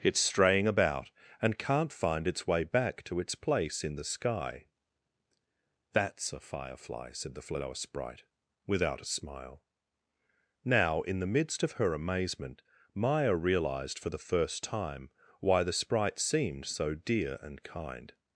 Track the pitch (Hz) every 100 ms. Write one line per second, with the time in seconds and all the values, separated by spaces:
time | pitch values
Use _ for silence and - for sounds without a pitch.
0 | - - - - 92 98 107 104 85 69
1 | - _ - - 110 107 - 139 160 -
2 | 87 80 82 82 - 85 78 123 120 -
3 | - 90 - - - 135 80 - 78 73
4 | 73 - 123 107 65 62 _ _ _ _
5 | _ _ _ _ _ _ _ _ _ 107
6 | 98 - - 71 - 71 65 64 - 60
7 | 62 - - 69 - 73 67 65 - 71
8 | 60 60 _ _ _ _ - 98 82 57
9 | - - 76 67 64 69 _ _ _ _
10 | _ _ _ _ _ _ 123 120 85 80
11 | - 95 92 127 160 - 160 - 101 78
12 | 85 92 92 - 67 62 _ _ _ 101
13 | 117 156 131 90 87 92 76 67 67 -
14 | - - - 90 80 - - 110 85 69
15 | 67 _ _ _ 95 92 90 - - 117
16 | 101 - - 156 113 69 - - 78 78
17 | - 113 73 67 73 69 - 87 76 62
18 | 60 _ _